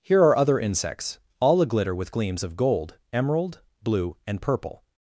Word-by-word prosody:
Here 190 -1 +6
are 155 - +8
other 140 -1 +4
insects, 100 -5 -3 0.2
all 175 +3 +6
aglitter 105 - +1
with 95 0 -6
gleams 100 -5 -3
of 85 -3 -9
gold, 90 -9 0 0.2
emerald, 155 +8 -1 0.2
blue, 95 -6 -1
and 100 -3 -5
purple. - - -4
110 Hz, 165 wpm, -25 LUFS, 95-145 Hz, 0.2 s, are